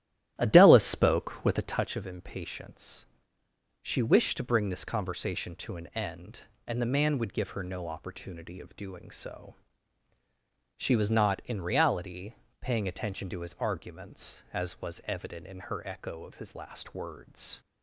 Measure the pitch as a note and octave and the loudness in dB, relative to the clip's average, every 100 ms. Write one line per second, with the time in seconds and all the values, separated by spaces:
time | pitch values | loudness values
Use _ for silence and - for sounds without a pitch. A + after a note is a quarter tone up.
0 | _ _ _ - A2+ E3+ F#3+ A#2+ - - | _ _ _ -2 8 12 12 12 10 4
1 | F2+ E2 - - - - - - G#2+ A2+ | 4 4 -2 -2 0 0 -2 -2 -2 -4
2 | G2 F2+ - G2 E2 - F2+ - - - | -8 -10 -10 -8 -8 -10 -12 -8 -8 -8
3 | - _ _ _ _ _ _ _ - - | -12 _ _ _ _ _ _ _ -4 0
4 | A#2 G3+ - - - A#2 G2+ F2+ - A2 | 4 4 4 -4 0 2 2 -2 -2 -2
5 | F#2 F2 G#2+ F2 - F#2 - F2 E2 A2+ | -2 -4 -2 -4 -6 -8 -8 -8 -6 -6
6 | F#2+ E2+ F#2 - - _ - A#2+ A#2+ C#3 | -6 -8 -12 -14 -16 _ -6 -2 0 2
7 | D3+ C#3+ A2 - G2 G2+ F#2 F#2 E2+ D#2+ | 2 0 -2 -2 -4 -4 -6 -6 -6 -6
8 | - - - E2+ E2 F2+ - - G2 F#2 | -8 -10 -10 -10 -10 -12 -14 -10 -10 -10
9 | F#2+ - - - - - _ _ _ _ | -8 -6 -6 -10 -16 -20 _ _ _ _
10 | _ _ _ _ _ _ _ _ - A#2 | _ _ _ _ _ _ _ _ 0 2
11 | G#2 A2 G#2 G2 - G#2+ F2 B2 D#3 F#2 | 4 4 2 0 -4 -6 -2 2 2 0
12 | E2+ F2+ G2 - _ _ B2 A#2 G2 - | -6 -10 -12 -14 _ _ -2 -2 -2 -4
13 | G#2 F#2 F#2 F2+ F2 - A2+ F2+ F2+ E2 | -6 -6 -6 -6 -8 -4 -4 -4 -8 -14
14 | F#2 - - - - G2+ F2+ - F2+ - | -14 -6 -6 -6 -8 -4 -4 -4 -8 -8
15 | - G2+ - E2+ F2 F#2+ - F#2+ F#2+ F#2 | -6 -6 -6 -10 -10 -12 -8 -8 -6 -8
16 | - E2 F2 - A2 - D#2 - - F#2 | -8 -10 -12 -10 -10 -10 -10 -10 -8 -8
17 | E2+ D#2 - - - - _ _ | -8 -10 -14 -6 -4 -4 _ _